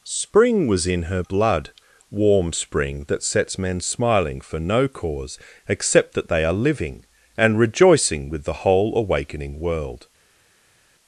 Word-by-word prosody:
Spring 215 -4 +2
was 95 -6 0
in 90 -1 -1
her 90 +2 -4
blood, 95 +5 -1 0.4
warm 100 -5 +2
spring 70 -1 -4
that - - -3
sets - - -1
men 90 -1 -4
smiling 100 - 0
for 80 - -10
no 110 +12 +1
cause 70 - -8 0.3
except - - +2
that - - -4
they 80 - +1
are 80 - +1
living, 95 - -3 0.3
and 110 -1 +3
rejoicing 115 - +4
with 80 -2 -8
the - - -7
whole 95 +3 +2
awakening 70 -8 -3
world. 80 -7 -6
90 Hz, 140 wpm, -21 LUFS, 75-110 Hz, 0.4 s, rejoicing